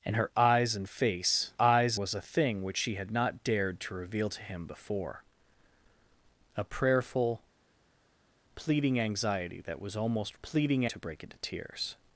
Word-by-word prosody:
In 105 - -2
her 110 -1 +1
eyes 120 -1 +6
and 95 -1 -6
face 100 -7 +2
eyes 120 -2 +6
was 100 0 -2
a 100 - -5
thing 120 - 0
which 95 0 -5
she 115 - +1
had 100 +1 -7
not 120 +2 0
dared 100 -6 0
to - - -6
reveal 105 +4 -3
to - - -7
him 90 -3 -10
before 95 +3 -7 1.3
a - - -2
prayerful, 125 -3 +1 1.1
pleading 145 -5 +1
anxiety 100 -5 -2
that - - -8
was 100 +1 -8
almost 110 -1 -2
pleading 145 -5 +1
to 115 - -2
break - - -10
into - - -16
tears. - - -6
110 Hz, 155 wpm, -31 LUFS, 100-120 Hz, 1.3 s, eyes